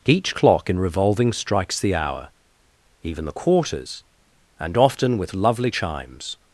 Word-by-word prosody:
Each -, -, +3 dB
clock -, -, +4 dB
in 90 Hz, -, 0 dB
revolving 100 Hz, +6 st, +1 dB
strikes 100 Hz, -3 st, -2 dB
the 100 Hz, -3 st, 0 dB
hour, 75 Hz, -5 st, -4 dB, 0.7 s
even 80 Hz, -1 st, -8 dB
the 75 Hz, -, -8 dB
quarters, 170 Hz, -, -1 dB, 0.6 s
and 80 Hz, +6 st, -6 dB
often 130 Hz, -1 st, +3 dB
with 90 Hz, -1 st, -6 dB
lovely 115 Hz, +5 st, +1 dB
chimes. 70 Hz, -, -7 dB
95 Hz, 140 wpm, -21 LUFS, 80-120 Hz, 0.7 s, clock